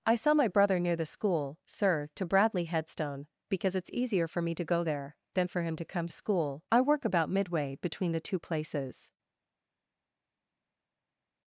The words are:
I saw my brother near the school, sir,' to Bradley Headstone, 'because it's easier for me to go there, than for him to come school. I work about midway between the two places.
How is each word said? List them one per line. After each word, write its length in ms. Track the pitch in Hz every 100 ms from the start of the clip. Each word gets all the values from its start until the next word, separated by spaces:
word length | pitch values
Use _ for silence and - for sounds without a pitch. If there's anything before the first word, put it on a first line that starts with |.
I 100 | -
saw 180 | 233 302
my 140 | 302 233
brother 320 | 202 196 180
near 160 | 175
the 100 | 165
school, 540 | 160 - 208 165 139 156
sir,' 440 | - - 196 156 147
to 100 | -
Bradley 400 | 175 196 214 185
Headstone, 640 | 165 165 156 - 147 139 147 _ _
'because 260 | 185 190
it's 160 | 185 -
easier 360 | 240 240 196 165
for 140 | 175
me 140 | 170
to 80 | 170
go 200 | 165 170
there, 340 | 165 147 143 - _
than 120 | - 180
for 160 | 185
him 120 | 165
to 100 | 160
come 220 | 165 190 170
school. 540 | - - 190 147 143 _
I 100 | 233
work 240 | 262 294
about 260 | 202 170 160
midway 460 | 190 185 165 139 139
between 360 | 170 - 175
the 80 | 165
two 180 | - 175
places. 760 | - 156 156 151 131 - - _ _ _ _ _ _ _ _ _ _ _ _ _ _ _ _ _ _ _ _ _ _ _ _